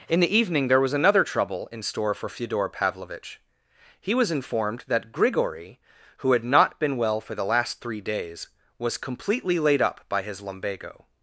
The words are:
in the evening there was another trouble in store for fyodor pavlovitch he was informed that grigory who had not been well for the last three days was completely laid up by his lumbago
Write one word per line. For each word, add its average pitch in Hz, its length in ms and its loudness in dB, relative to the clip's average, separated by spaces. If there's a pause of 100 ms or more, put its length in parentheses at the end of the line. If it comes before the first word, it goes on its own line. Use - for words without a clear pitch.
in 170 100 4
the 180 160 2
evening 175 320 2
there 131 140 6
was 131 120 2
another 180 300 4
trouble 95 480 -2
in 113 120 -10
store 107 300 -2
for 107 140 -6
fyodor 104 420 -2
pavlovitch 92 720 -4 (600)
he 202 140 -2
was 240 180 2
informed 117 560 -2
that 113 240 -2
grigory 117 680 0 (380)
who 131 160 2
had 117 100 2
not 143 360 2
been 143 180 0
well 110 240 0
for 110 140 -10
the 98 100 -2
last 117 360 0
three 113 200 -6
days 95 460 -6 (320)
was 120 180 -2
completely 180 600 -2
laid 147 220 4
up 110 280 0
by 98 140 0
his 98 180 -8
lumbago 95 640 -8 (180)